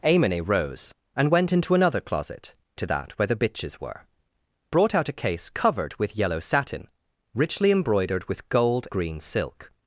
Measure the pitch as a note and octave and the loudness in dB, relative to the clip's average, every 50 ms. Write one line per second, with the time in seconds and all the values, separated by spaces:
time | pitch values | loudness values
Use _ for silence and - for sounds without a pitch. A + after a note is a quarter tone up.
0 | - D3+ F3 F3+ C#3+ G2 F2+ F2 E2 F2+ G#2 F#2 D#2 C#2+ C2 - - - - _ | 4 4 4 6 4 4 2 0 0 2 2 2 2 -2 -6 -10 -12 -14 -16 _
1 | _ _ _ C3+ C#3 D3 E3 F3 F#3 E3+ F#3 F3+ E3+ - F3+ F#3 F#3 E3+ B2 G2 | _ _ _ 0 2 4 4 2 2 2 2 0 2 2 2 4 4 2 2 -2
2 | - - F2 D2+ D2+ - C2+ - - - _ _ _ _ _ - - E2 D#2 C#2+ | -4 -2 -4 -4 -4 -6 -12 -14 -14 -20 _ _ _ _ _ -8 -4 -2 -2 -4
3 | C#2 - - - G#2 G2 A#2+ G#2 A2+ A2 _ - - - - - C#2+ A#1 - - | -4 -8 -4 -4 0 0 0 0 0 -2 _ -6 -8 -8 -8 -10 -10 -10 -10 -12
4 | - _ _ _ _ _ _ _ _ _ _ _ _ _ - E3 G3+ A3 - F3+ | -16 _ _ _ _ _ _ _ _ _ _ _ _ _ 2 2 2 4 2 0
5 | C#3+ - C#3 - - G#2 F2 E2+ - - _ - - A3+ D3+ G#2+ D#2+ C#2+ - - | 0 -2 -6 -4 -2 -2 -2 -2 -6 -8 _ 0 0 2 2 0 -6 -6 -2 -4
6 | G#2+ G2+ - G#2 G2+ F2+ E2 E2 - - - C#3 C#3 - - - - _ _ _ | -4 -4 0 -2 0 0 0 -2 -2 0 0 0 0 -2 -10 -10 -12 _ _ _
7 | _ _ _ _ _ _ _ A2 D3 - - - G3 G3+ G3 G3 F3 A#2 G#2+ G2 | _ _ _ _ _ _ _ -2 -2 -2 0 2 2 4 4 2 2 2 2 2
8 | F#2 F2+ F#2+ F#2 - - F#2+ - - _ - A#2+ A#2+ A#2+ A#2+ B2 - - - F#2+ | 2 0 -2 -4 -2 -4 -6 -6 -4 _ 2 4 4 4 2 0 -4 -4 -2 -2
9 | F2 D#2+ D#2 D#2 - - - A2+ E2 B1+ _ _ - - _ _ _ | -2 -2 -4 -6 -8 -2 -2 -2 -2 -4 _ _ -20 -20 _ _ _